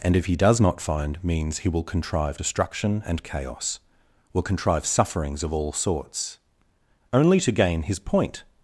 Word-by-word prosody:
And 90 Hz, 0 st, +3 dB
if 90 Hz, -2 st, +3 dB
he 90 Hz, -2 st, +1 dB
does 115 Hz, +6 st, +5 dB
not 90 Hz, -5 st, +4 dB
find 75 Hz, +3 st, -4 dB
means 80 Hz, -2 st, -2 dB
he 95 Hz, -, 0 dB
will 85 Hz, -1 st, -1 dB
contrive 80 Hz, -5 st, -3 dB
destruction 105 Hz, 0 st, -1 dB
and 85 Hz, -1 st, -4 dB
chaos, 65 Hz, -4 st, -5 dB, 0.5 s
will -, -, 0 dB
contrive -, -, 0 dB
sufferings 75 Hz, -1 st, +1 dB
of 80 Hz, -2 st, -4 dB
all 75 Hz, -2 st, -2 dB
sorts, -, -, -2 dB, 0.7 s
only 165 Hz, +9 st, +7 dB
to 125 Hz, -, +2 dB
gain 90 Hz, -8 st, +2 dB
his -, -, -3 dB
point! -, -, -1 dB
85 Hz, 165 wpm, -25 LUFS, 75-100 Hz, 0.7 s, only